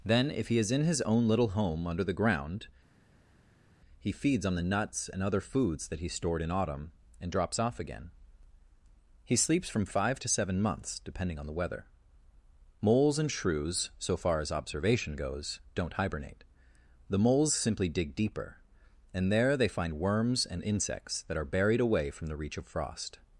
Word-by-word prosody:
Then, 120 +7 +4
if 110 - -4
he 115 - +3
is 115 0 +2
in 140 +3 +3
his 165 -1 +3
own 115 +2 +3
little 115 +2 +4
home 90 -5 -1
under 85 -1 -1
the - - -1
ground, 85 +10 0 1.3
he 100 - -3
feeds 130 -1 +1
on 95 -2 +1
the 85 - -2
nuts 100 +4 -1
and 95 +1 -5
other 100 0 +1
foods 115 - -1
that 80 0 -7
he 85 - -5
stored 85 -2 -2
in 80 - -4
Autumn 80 -4 -3 0.3
and 90 -1 -7
drops 90 +2 0
off 115 +1 -1
again. 85 - -10 1.1
He 125 - +2
sleeps 160 +10 +4
from 105 -4 -1
five 115 +9 +1
to 125 - -7
seven 100 -4 +2
months, 110 - -2
depending 90 -5 -6
on 75 - -10
the 75 - -9
weather. 85 +1 -5 1.0
Moles 140 +8 +6
and 155 -2 +1
shrews, 80 -3 -1
so - - -1
far 85 -4 +1
as 75 - -4
observation 95 - 0
goes, 75 +1 -6
don't - - -3
hibernate. - - -4 0.6
The 100 0 0
moles 135 +7 +6
simply 105 -5 +1
dig 80 -3 -3
deeper, 105 0 -4 0.6
and 95 +1 0
there 125 +7 +5
they 125 - +4
find 85 -3 -4
worms 115 +5 +2
and 85 -1 -8
insects 105 -3 -2
that 80 - -4
are 75 - -2
buried 100 - +3
away 110 -12 +2
from 80 - -10
the 75 -1 -6
reach 75 -1 -7
of - - -9
frost. - - -7
100 Hz, 180 wpm, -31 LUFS, 85-115 Hz, 1.3 s, Moles